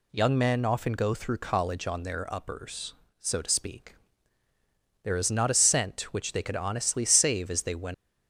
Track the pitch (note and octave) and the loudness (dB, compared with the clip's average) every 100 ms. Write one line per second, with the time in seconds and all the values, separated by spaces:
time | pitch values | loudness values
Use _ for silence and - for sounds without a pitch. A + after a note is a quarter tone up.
0 | _ - A2+ C3+ B2 B2 A#2 A#2+ B2 A2 | _ 0 2 4 4 2 2 0 0 0
1 | G#2+ A2+ - A2+ - G2 F2+ F2+ F#2+ F2 | 0 0 -2 -4 0 0 0 -2 -4 -4
2 | F2+ F2+ - F#2+ - - - - - - | -4 -6 -6 -8 -8 -12 -10 -12 -12 -14
3 | _ _ - F2 D#2 - - - - - | _ _ -4 -2 0 -2 -2 -12 -18 -20
4 | _ _ _ _ _ _ _ _ _ _ | _ _ _ _ _ _ _ _ _ _
5 | G#2 F2+ F2+ A2+ A#2+ B2 - C#3+ G2 - | -2 0 0 2 2 6 4 4 -2 -6
6 | - G2 - F#2+ - F#2 F#2 A2+ - C3 | -6 -6 -4 -4 -4 -4 -2 -2 -2 -2
7 | A#2 - D#3 G#2 F2+ E2+ - F2 F#2 F2 | 6 6 6 0 -2 -2 -2 -4 -6 -10
8 | _ _ | _ _